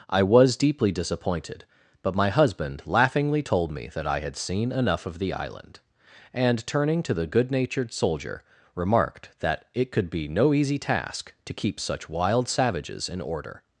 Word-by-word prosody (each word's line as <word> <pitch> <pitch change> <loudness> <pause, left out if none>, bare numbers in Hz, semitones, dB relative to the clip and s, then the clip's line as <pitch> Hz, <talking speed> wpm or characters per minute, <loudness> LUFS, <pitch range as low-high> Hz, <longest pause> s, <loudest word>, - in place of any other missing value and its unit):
I 95 +1 +4
was 125 +5 +7
deeply 140 -6 +2
disappointed, 85 -2 -4 0.4
but 95 -1 -1
my 100 0 +3
husband 80 - +2
laughingly 145 +3 +3
told 85 - 0
me 75 - -9
that - - -5
I 70 0 0
had 70 -2 -8
seen 110 +7 -2
enough 130 -5 0
of 85 -3 -9
the 95 -2 -2
island; - - -9 0.5
and 120 -2 +1
turning 155 +3 +1
to - - -1
the 85 0 -3
good 120 - +2
natured 130 -2 -1
soldier, 75 -4 -3 0.3
remarked, 100 +6 0
that - - -2
"it 125 +1 -1
could 105 -7 -1
be 80 -4 -5
no 145 - +3
easy 145 -1 +1
task 135 - -3
to - - -8
keep - - -4
such - - -5
wild 105 +10 +1
savages - - -1
in - - -7
order." - - -8
115 Hz, 175 wpm, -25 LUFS, 85-130 Hz, 0.5 s, was